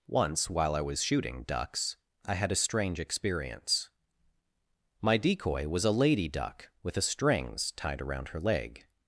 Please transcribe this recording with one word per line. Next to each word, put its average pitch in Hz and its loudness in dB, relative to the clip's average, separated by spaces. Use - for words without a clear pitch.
Once, 80 2
while 80 2
I 76 2
was 71 -2
shooting 64 0
Ducks, - -4
I 98 -2
had 92 0
a 98 2
strange 95 0
experience. 80 -2
My 110 4
decoy 98 0
was 87 0
a 107 6
lady 117 4
Duck 69 -6
with 90 -4
a 98 2
strings 82 0
tied 71 -6
around 67 -4
her 80 -6
leg. 71 -2